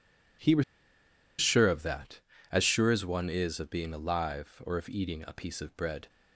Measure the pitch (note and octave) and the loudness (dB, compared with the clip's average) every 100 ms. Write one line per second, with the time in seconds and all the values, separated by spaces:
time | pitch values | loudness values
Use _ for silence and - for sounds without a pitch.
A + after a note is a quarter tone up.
0 | _ _ _ _ D3+ D#3 C#3 _ _ _ | _ _ _ _ 4 4 2 _ _ _
1 | _ _ _ - - A#2+ G#2+ D#2 E2 D2+ | _ _ _ -2 4 6 6 2 -4 -8
2 | - - _ - - F#2 - - A2+ A2+ | -10 -20 _ -20 -2 2 2 4 4 2
3 | F#2 F2+ F2 F2+ E2+ D#2 D#2 E2+ E2 D#2+ | 0 -2 -2 0 -2 -2 -6 -4 -4 -6
4 | D#2+ E2+ D#2+ D2 D2 - - F2 - G2+ | -2 -2 -2 -6 -10 -14 -6 -6 -4 -4
5 | F2+ D#2 D#2+ - F2 - - - E2+ D2 | -4 -6 -10 -10 -10 -8 -10 -6 -6 -6
6 | - _ _ | -12 _ _